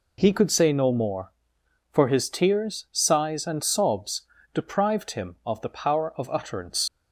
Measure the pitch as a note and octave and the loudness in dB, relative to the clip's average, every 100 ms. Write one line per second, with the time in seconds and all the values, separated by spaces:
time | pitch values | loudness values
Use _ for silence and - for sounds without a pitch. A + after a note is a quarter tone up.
0 | _ - G3 G3 G3 - E3 C#3+ C3 B2 | _ 2 2 4 2 4 4 4 2 2
1 | G#2+ F#2+ F#2 _ _ _ _ _ _ - | -2 -4 -10 _ _ _ _ _ _ 2
2 | C3+ C3+ - - F3+ G#3 A3 - - - | 4 2 0 0 2 2 -2 -10 -8 -2
3 | - D#3 D#3 D#3 F3 D#3 - - F#3 G2+ | 2 2 2 -6 -4 -4 -2 0 0 0
4 | - - _ _ _ - - - G#3 G#3+ | -4 -10 _ _ _ -6 -4 -2 0 -2
5 | - - F2+ E2+ - A2 - - D3 D3+ | -4 -8 -10 -10 -6 -6 -6 -6 -2 -2
6 | D#3+ - C3 - - G2+ F2 - - _ | -2 -8 -6 -6 -6 -10 -6 -6 -6 _
7 | _ | _